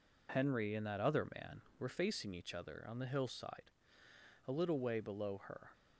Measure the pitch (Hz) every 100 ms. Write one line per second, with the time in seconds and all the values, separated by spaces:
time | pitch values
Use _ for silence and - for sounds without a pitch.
0 | _ - - 131 139 123 104 107 107 101
1 | 120 151 92 - - 101 - - 123 -
2 | 190 - 104 90 - 90 85 76 - 117
3 | 127 139 131 - - - - _ - -
4 | - - - - - 139 175 147 123 113
5 | 107 101 104 98 - - - - -